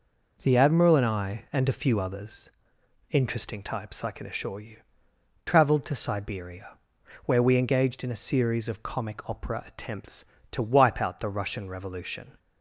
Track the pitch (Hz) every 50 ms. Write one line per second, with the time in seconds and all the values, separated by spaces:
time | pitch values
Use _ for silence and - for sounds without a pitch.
0 | _ _ _ _ _ _ _ _ - 135 123 120 135 147 160 165 175 175 160 143
1 | 123 113 110 104 98 98 101 107 - _ - 139 131 127 - - - 139 117 101
2 | 95 92 95 95 101 107 - - - - _ _ _ _ _ _ _ _ _ _
3 | _ _ - 139 131 - - 120 - - - 101 98 - - 104 95 - - -
4 | - 107 - - 110 101 - - - 117 98 104 107 113 110 - _ _ _ _
5 | _ _ _ _ _ _ _ _ _ - - 165 151 139 151 147 - - 143 -
6 | - - 107 104 101 - 101 92 87 87 90 90 - - - _ _ _ _ _
7 | _ - - - - - 131 123 120 127 127 123 127 120 135 131 131 131 127 -
8 | - 123 117 - - - - 131 120 117 117 117 113 117 110 - _ - - 131
9 | 117 110 107 - - - 110 - - - 117 107 - - _ - - - 110 98
10 | - - - - - _ _ _ _ _ - - 117 107 123 139 131 120 - -
11 | 113 92 - - - 104 98 101 95 - - 123 101 95 92 92 95 95 92 90
12 | 85 - - - - 123 - _ _ _ _ _